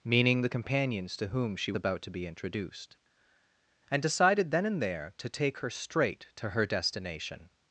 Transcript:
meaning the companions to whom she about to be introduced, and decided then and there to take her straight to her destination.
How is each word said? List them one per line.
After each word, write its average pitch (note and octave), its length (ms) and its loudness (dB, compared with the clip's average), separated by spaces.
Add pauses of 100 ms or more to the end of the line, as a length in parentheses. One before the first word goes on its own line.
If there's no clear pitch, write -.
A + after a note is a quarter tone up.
meaning B2 380 6
the B2 80 2
companions B2 680 -2
to G#2 100 -2
whom A2+ 280 -2
she - 180 -4
about F#2 280 0
to F#2+ 80 -10
be F2 160 -4
introduced, F#2 680 -8 (920)
and C#3+ 120 0
decided F3+ 480 4
then F3 160 2
and F#3+ 160 0
there E2+ 340 -2
to B2 120 -8
take C#3+ 300 -2
her B2 120 -6
straight - 640 -2
to G#2+ 160 -6
her G#2+ 160 2
destination. F2 840 -4 (220)